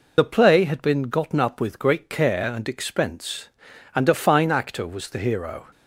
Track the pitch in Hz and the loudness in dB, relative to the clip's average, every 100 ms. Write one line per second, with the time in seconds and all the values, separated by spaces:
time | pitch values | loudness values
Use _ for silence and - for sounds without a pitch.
0 | _ - 147 - 226 165 175 151 147 143 | _ -2 0 4 6 6 2 -2 -2 -2
1 | 127 156 151 151 123 - 110 - 131 151 | -2 -4 -2 0 0 -2 -6 -2 0 0
2 | _ - 147 92 117 117 110 - - - | _ 0 0 0 -4 -4 -8 -8 -6 -2
3 | 120 82 - - - _ - - - 131 | -4 -6 -12 -12 -14 _ -20 -20 -6 0
4 | 131 160 - 151 160 147 - - 90 95 | 2 2 4 4 2 -2 -4 -8 -8 -8
5 | - 101 123 107 82 - - _ | -10 -4 -2 -2 -6 -12 -16 _